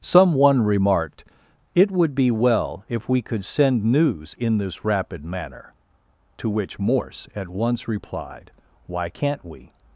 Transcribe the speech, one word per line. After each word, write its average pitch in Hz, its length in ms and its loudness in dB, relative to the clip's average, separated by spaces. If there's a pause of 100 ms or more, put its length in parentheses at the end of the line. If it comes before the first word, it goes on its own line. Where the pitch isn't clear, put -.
Some 180 320 6
one 139 300 4
remarked, 98 600 0 (520)
"It 196 160 4
would 170 240 0
be 127 160 4
well 104 580 0
if 117 180 -6
we 131 140 2
could 107 240 -6
send 131 380 0
news 113 540 0
in 113 200 0
this 98 260 -6
rapid 95 400 -2
manner"; 82 500 -10 (640)
to 113 120 -4
which 104 300 -6
Morse 104 560 -2
at 98 140 -8
once 117 380 -4
replied, 78 640 -8 (360)
"Why 87 220 -6
can't 143 360 -6
we?" 76 260 -16 (240)